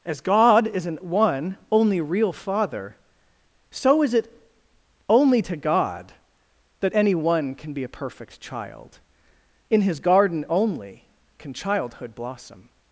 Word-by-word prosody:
As 155 -5 -6
God 220 +5 +6
is 185 -5 -5
an 165 -3 -6
one 185 -2 0
only 215 -5 +3
real 185 +5 -1
father, 205 +5 -4 0.7
so 280 +3 +3
is 285 -5 +1
it 230 -1 0 0.8
only 250 +1 +5
to 180 - -7
God 150 - -2 0.7
that 190 +1 -1
any 210 -2 +3
one 160 -4 0
can 150 +1 -12
be 135 -2 -5
a - - -8
perfect - - -12
child. - - -12 0.7
In 215 -2 +4
his 180 -7 -1
garden 180 -4 +3
only 170 - -3 0.3
can 140 -4 -13
childhood 125 - -5
blossom. 120 +2 -13
185 Hz, 135 wpm, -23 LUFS, 155-215 Hz, 0.8 s, God